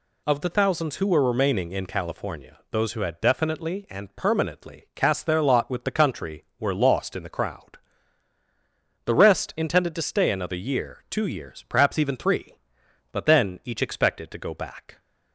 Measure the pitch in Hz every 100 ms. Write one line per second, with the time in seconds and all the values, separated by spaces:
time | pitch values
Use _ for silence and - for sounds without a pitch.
0 | _ _ - 147 175 - 196 170 165 -
1 | 202 165 127 120 139 110 85 95 92 101
2 | 85 - 98 80 65 - _ 110 110 113
3 | 92 82 120 131 156 156 165 196 196 190
4 | 202 - 190 226 98 73 - 92 _ -
5 | 147 151 - 156 147 123 - 123 - -
6 | 147 - 82 78 _ _ 107 95 127 90
7 | - 92 82 - 101 65 - - _ _
8 | _ _ _ _ _ _ _ _ _ _
9 | - 117 208 180 - - 160 180 175 165
10 | - - 160 95 90 90 107 127 71 -
11 | _ - 208 90 69 - - 120 139 -
12 | 139 135 180 165 - _ _ _ _ _
13 | _ 101 120 156 101 90 - 117 131 -
14 | 104 - 82 85 85 80 80 - - -
15 | _ _ _